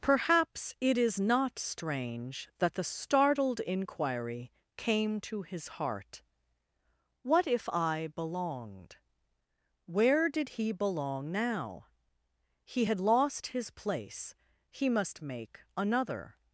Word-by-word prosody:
Perhaps 325 +4 +4
it 260 -1 +4
is 230 -4 +3
not 245 +6 +2
strange 130 -4 -5
that 175 -2 +2
the 185 - -2
startled 275 - +3
inquiry 125 -10 -3 0.2
came 215 -1 +1
to 210 0 -6
his 175 -3 -8
heart: 125 - -5 1.0
What 325 +8 +4
if 245 -6 0
I 160 -1 0
belonged? 155 - -7 0.9
Where 255 - +5
did 305 -3 -2
he 225 -1 -2
belong 155 -8 -2
now? 220 -1 -2 0.8
He 240 -2 +1
had 220 -3 +1
lost 240 +8 +3
his 250 -3 -4
place; - - -6 0.4
he 275 - -1
must 210 -9 0
make 125 -7 -10 0.2
another. 230 +7 -1
200 Hz, 110 wpm, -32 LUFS, 155-250 Hz, 1.0 s, Where